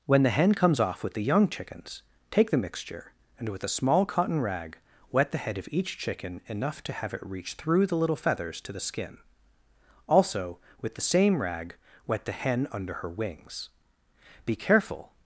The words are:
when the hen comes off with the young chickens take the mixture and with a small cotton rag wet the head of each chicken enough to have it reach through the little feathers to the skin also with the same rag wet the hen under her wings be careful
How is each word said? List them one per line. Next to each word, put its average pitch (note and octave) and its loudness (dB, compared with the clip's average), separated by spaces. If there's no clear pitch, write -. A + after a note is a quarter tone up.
when C#3 6
the B2+ 6
hen E3+ 4
comes F3 4
off F#2+ 0
with G2+ -4
the G#2+ -4
young E3+ 4
chickens - -10
take A3 4
the D#3 2
mixture - -6
and A2+ -4
with G2 -6
a G2 -6
small D#3+ 2
cotton F3 0
rag F2 -4
wet C#3 2
the D3 -4
head G2 -4
of - -8
each F#3 -2
chicken F2+ -6
enough A2+ -4
to - -6
have - -6
it - -8
reach F#2 -8
through F3 2
the F3+ 0
little D#3+ 0
feathers F#2 -2
to - -10
the F#2+ -8
skin - -8
also G2+ 2
with A2+ -6
the - -14
same F#3 4
rag E2+ -6
wet A2+ -2
the G2+ -4
hen C3 0
under F#2 -6
her E2+ -8
wings F#2+ -8
be A2+ 0
careful - 0